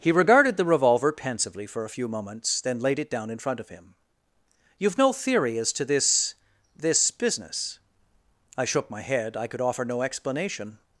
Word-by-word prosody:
He 165 - +3
regarded 235 +10 +7
the 190 - +2
revolver 145 -4 +4
pensively 105 - -5
for 110 +2 -7
a - - -12
few 125 +2 -6
moments, 110 0 -3
then 125 -2 -4
laid 135 +3 0
it 150 - -6
down 110 - -5
in 115 - -8
front 130 +1 -5
of 110 - -13
him. - - -21 0.9
"You've 195 -1 0
no 270 -1 +5
theory 235 - 0
as 115 - +1
to 145 - -3
this 140 -1 +4 0.4
this 160 0 +4
business?" 235 -2 -3 0.8
I - - -1
shook - - -1
my - - -11
head, 115 -4 -3
I 110 - -4
could 125 +2 -9
offer 125 0 -2
no 120 +1 -4
explanation. 135 - -5
130 Hz, 185 wpm, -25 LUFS, 115-165 Hz, 0.9 s, regarded